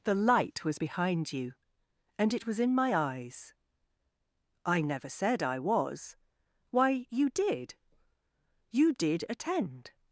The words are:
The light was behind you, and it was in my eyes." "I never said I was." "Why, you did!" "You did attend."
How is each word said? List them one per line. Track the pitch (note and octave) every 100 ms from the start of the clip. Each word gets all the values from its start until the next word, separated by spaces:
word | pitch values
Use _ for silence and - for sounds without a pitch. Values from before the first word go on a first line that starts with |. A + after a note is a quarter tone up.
The | -
light | G3 A3 A#3+ B2 -
was | D#3+ D3+
behind | D#3 - F3+ E3+ D#3
you, | C3+ B2+ - _ _ _ _ _ -
and | G#3+
it | A#3+ A#3
was | G#3+
in | B3
my | B3+ C4
eyes." | F3+ D3 B2+ A#2+ - - _ _ _ _ _ _ _ _ _ _ _
"I | - F3
never | D3+ C3+ C3+
said | - G3+ B3
I | C#3 C3
was." | D3 A3 C3+ C3 - - _ _ _ _ _
"Why, | B3 C4 C4 B3
you | A#3+ C#4+
did!" | - G4+ C3 B2+ - _ _ _ _ _ _ _ _ _
"You | A#3 D#4+
did | C4 D#3+ E3 -
attend." | A#3+ D#4 F#4 F3+ B2+ - _ _